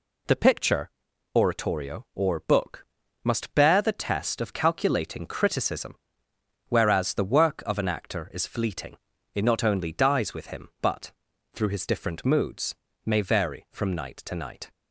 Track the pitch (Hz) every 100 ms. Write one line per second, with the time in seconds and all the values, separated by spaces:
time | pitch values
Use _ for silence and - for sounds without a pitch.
0 | _ _ - 135 254 - - 76 73 _
1 | _ _ _ 117 98 85 104 80 69 82
2 | - - 95 82 - 139 - - _ _
3 | _ _ 120 117 - - 147 190 202 -
4 | - 80 - - 117 - - - 190 107
5 | 80 - 85 - 202 - - 78 - -
6 | _ _ _ _ _ _ _ 117 107 98
7 | 92 - 98 135 160 - - 104 95 85
8 | - 87 78 92 - 120 117 - 65 60
9 | _ _ _ 104 110 117 113 101 85 80
10 | 135 139 104 80 - 71 - _ 104 -
11 | - _ _ _ _ - 107 98 - 110
12 | 95 82 123 151 78 - - - _ _
13 | - 110 98 107 85 69 _ - 98 87
14 | 67 - - 90 67 50 - _ _